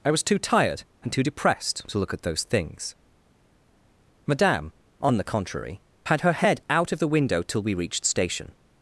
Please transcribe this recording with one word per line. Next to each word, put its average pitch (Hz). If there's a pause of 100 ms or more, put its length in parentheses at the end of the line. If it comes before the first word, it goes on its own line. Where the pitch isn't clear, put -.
I 147
was 160
too 202
tired 135 (200)
and 120
too 131
depressed -
to 107
look 95
at 95
those 82
things. - (1300)
Madame, 135 (280)
on 131
the 92
contrary, 78 (240)
had 156
her 175
head 160
out 165
of 160
the 160
window 135
till 107
we 104
reached 87
station. - (280)